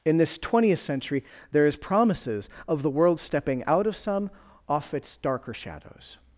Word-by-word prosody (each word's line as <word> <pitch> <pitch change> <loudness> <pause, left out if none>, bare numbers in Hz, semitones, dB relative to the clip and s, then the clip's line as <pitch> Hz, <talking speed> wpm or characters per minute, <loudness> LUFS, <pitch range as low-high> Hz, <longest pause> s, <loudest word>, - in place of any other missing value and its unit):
In 155 0 +4
this 160 0 +3
twentieth 220 -1 +3
century 135 -1 -3 0.3
there 150 0 +5
is 145 -1 +3
promises 185 - 0 0.2
of 160 -3 -1
the 155 - +1
world 165 +3 +4
stepping 140 -5 -2
out 165 +8 +3
of 215 - -1
some 200 -2 -3 0.4
off 145 +1 -2
its 145 - -7
darker 130 -4 -4
shadows. - - -14
155 Hz, 170 wpm, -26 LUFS, 140-190 Hz, 0.4 s, there